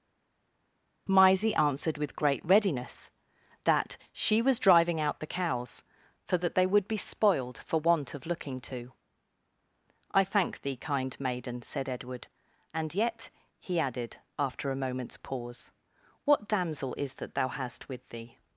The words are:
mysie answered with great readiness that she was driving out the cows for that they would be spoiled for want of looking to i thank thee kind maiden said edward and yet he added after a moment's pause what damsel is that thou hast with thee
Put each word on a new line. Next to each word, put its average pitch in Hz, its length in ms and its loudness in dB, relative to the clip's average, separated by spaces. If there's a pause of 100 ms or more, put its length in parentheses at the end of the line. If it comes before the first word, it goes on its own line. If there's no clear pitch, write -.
(1080)
mysie 190 480 6
answered 147 420 0
with 143 180 -4
great 147 280 0
readiness 175 640 0 (540)
that - 320 0 (160)
she - 300 2
was 247 180 2
driving 170 400 6
out 151 220 -2
the 156 120 -8
cows 135 480 -4 (440)
for - 100 2
that 170 180 0
they 185 120 4
would 190 200 2
be 220 120 -2
spoiled 143 640 2
for - 200 -2
want 156 340 0
of 135 120 -10
looking 143 340 -4
to 123 320 -10 (1200)
i 190 120 4
thank 175 340 -2
thee 139 160 -4
kind 131 420 -4
maiden 123 440 -4
said - 260 -4
edward 127 400 -8 (460)
and 160 200 -4
yet 214 360 -2 (280)
he 175 220 -2
added 123 380 -4 (200)
after 139 320 -2
a 135 120 -2
moment's 127 340 -4
pause - 560 -8 (540)
what 277 200 2
damsel 165 500 -2
is 139 180 -6
that - 220 -8
thou 131 120 0
hast 127 400 -6
with 127 220 -10
thee 117 280 -12 (200)